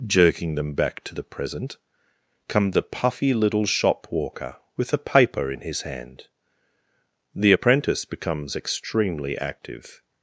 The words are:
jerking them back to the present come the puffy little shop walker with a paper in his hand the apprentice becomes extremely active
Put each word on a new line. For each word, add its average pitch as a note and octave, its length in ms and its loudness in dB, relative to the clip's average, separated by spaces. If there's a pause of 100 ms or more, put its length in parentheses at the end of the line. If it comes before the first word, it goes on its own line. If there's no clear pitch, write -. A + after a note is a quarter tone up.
jerking F2 500 2
them D2 180 -4
back C#2+ 320 -2
to - 100 -14
the D#2 80 -8
present D2+ 540 -8 (720)
come G2+ 240 2
the F2+ 100 4
puffy - 520 -2
little G#2+ 320 2
shop - 460 0
walker C#2+ 460 -6 (180)
with - 160 -2
a D3 60 0
paper F2+ 520 2
in C2+ 120 -8
his D#2 220 -6
hand C2 440 -10 (1040)
the G2+ 200 6
apprentice A#2+ 540 2
becomes D2+ 500 -6
extremely D#2+ 840 -4
active - 640 -10 (220)